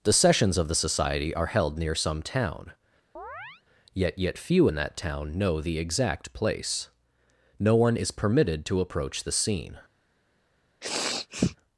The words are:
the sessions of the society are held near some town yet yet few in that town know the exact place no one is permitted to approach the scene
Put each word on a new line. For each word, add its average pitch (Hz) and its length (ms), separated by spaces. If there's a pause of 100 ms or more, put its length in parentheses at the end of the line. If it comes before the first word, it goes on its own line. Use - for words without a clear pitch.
the 104 100
sessions 113 440
of 82 100
the 78 80
society 73 600
are 82 100
held 78 320
near 80 160
some 80 300
town 87 500 (1200)
yet 92 240
yet 90 200
few 170 300
in 87 100
that 73 220
town 76 400
know 87 240
the 80 160
exact 85 560
place - 560 (720)
no 110 160
one 117 200
is 110 200
permitted 101 540
to 95 140
approach 73 440
the 85 80
scene 78 460 (2000)